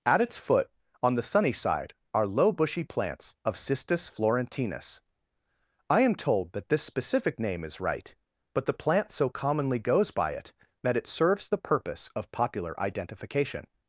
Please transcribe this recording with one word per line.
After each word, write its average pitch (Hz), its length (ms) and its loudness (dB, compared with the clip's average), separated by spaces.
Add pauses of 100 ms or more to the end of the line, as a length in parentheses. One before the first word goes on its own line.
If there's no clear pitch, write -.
At 139 160 6
its 233 140 0
foot, - 360 2 (300)
on 123 140 4
the 120 60 0
sunny 185 300 2
side, 80 420 -2 (200)
are 107 120 2
low 131 280 2
bushy 160 300 -2
plants - 600 -6
of 110 140 -2
Cistus - 500 -2
florentinus. 113 920 -2 (880)
I 185 120 6
am 247 140 4
told 98 380 0
that 101 160 -8
this 151 120 2
specific - 560 -2
name 92 280 -2
is 76 160 -10
right; 80 340 -4 (380)
but 131 120 0
the 139 80 0
plant 185 380 0
so 139 160 0
commonly 139 500 0
goes 135 320 2
by 80 220 -2
it - 220 -10 (300)
that 123 120 2
it 117 100 -2
serves 185 420 0
the 202 100 0
purpose - 580 -4
of 107 160 -8
popular 101 480 -4
identification. 101 880 -4 (200)